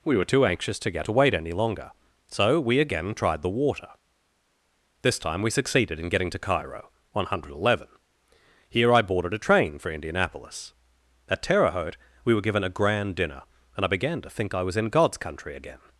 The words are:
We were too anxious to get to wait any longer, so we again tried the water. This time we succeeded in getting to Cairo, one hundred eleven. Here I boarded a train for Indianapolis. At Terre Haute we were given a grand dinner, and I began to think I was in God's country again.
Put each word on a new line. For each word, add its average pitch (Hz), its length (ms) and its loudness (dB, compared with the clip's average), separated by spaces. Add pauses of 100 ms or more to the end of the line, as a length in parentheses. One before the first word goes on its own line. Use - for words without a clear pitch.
We 143 140 4
were 92 80 4
too 135 200 4
anxious 95 340 -2
to 107 120 -4
get 82 160 -4
to 110 100 -2
wait 127 220 4
any 82 160 -2
longer, 87 400 -2 (380)
so 123 320 2
we 120 180 2
again 104 380 -2
tried 80 260 0
the 90 80 0
water. 123 380 -2 (1120)
This 127 160 2
time 82 240 -2
we 113 80 0
succeeded 113 480 0
in 82 100 -6
getting 90 220 0
to 87 80 -8
Cairo, 76 520 -4 (220)
one 98 140 -2
hundred 87 260 -6
eleven. 95 360 0 (800)
Here 120 240 4
I 117 80 8
boarded 90 320 0
a 107 60 -6
train 113 400 2
for 87 100 -6
Indianapolis. 80 840 -4 (540)
At - 140 -2
Terre 175 300 2
Haute 85 260 -6 (260)
we 117 100 4
were 104 120 0
given 104 160 0
a 95 80 -4
grand 101 460 0
dinner, 73 260 -4 (340)
and 98 80 0
I 92 60 0
began 131 320 -2
to - 80 -16
think 104 240 -6
I 92 80 -2
was 92 140 -2
in 110 140 0
God's 156 280 2
country 73 380 -12
again. 67 240 -16 (200)